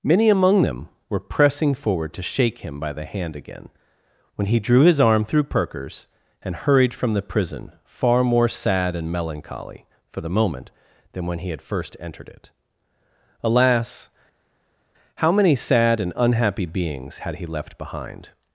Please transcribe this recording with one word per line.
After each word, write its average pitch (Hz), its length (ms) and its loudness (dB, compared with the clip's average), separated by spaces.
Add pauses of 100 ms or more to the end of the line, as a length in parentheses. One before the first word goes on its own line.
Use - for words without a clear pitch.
Many 202 260 4
among 190 340 4
them 71 260 -2 (200)
were 101 100 -2
pressing 143 560 2
forward 85 380 -2
to 90 100 -8
shake - 360 -2
him 71 200 -10
by 76 120 -4
the 73 140 -8
hand 85 300 -6
again, 50 340 -14 (640)
when 101 120 -2
he 113 120 2
drew 120 220 4
his 156 180 6
arm 110 240 4
through 151 220 0
Perker's, 78 640 -4 (340)
and 92 140 -6
hurried 131 400 2
from 113 200 -2
the 101 80 0
prison, 76 500 -6 (140)
far 123 360 0
more 120 260 2
sad 92 460 -2
and 82 160 -4
melancholy, 76 760 -8 (240)
for - 100 -8
the 80 80 -8
moment, 87 420 -2 (440)
than 87 120 -6
when 87 120 -4
he 87 100 -6
had 82 140 -6
first - 380 -6
entered - 280 -12
it. - 220 -20 (920)
Alas! 120 680 2 (1040)
how 160 160 0
many 190 240 4
sad 117 440 2
and 90 160 -4
unhappy 117 500 0
beings 80 540 -4
had 80 180 -8
he 87 80 -8
left 80 320 -8
behind! 69 520 -10 (260)